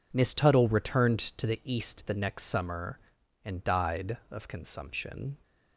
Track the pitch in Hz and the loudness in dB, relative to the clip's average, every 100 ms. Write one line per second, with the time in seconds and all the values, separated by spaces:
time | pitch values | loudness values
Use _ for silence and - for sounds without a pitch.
0 | _ 127 127 - 147 131 117 107 - 135 | _ 2 2 4 6 6 6 2 2 2
1 | 120 117 - - 110 113 - 120 - - | 4 2 -2 -4 -4 -4 -4 -2 -2 -4
2 | - 101 98 - - 101 90 85 87 - | -4 -4 -2 0 0 0 -2 -6 -8 -10
3 | _ _ _ _ 101 92 104 92 85 85 | _ _ _ _ -10 -6 0 2 2 -2
4 | 95 110 _ - - 92 - - 69 - | -6 -8 _ -14 -10 -12 -8 -10 -8 -10
5 | - - 131 143 _ _ _ | -10 -8 -8 -10 _ _ _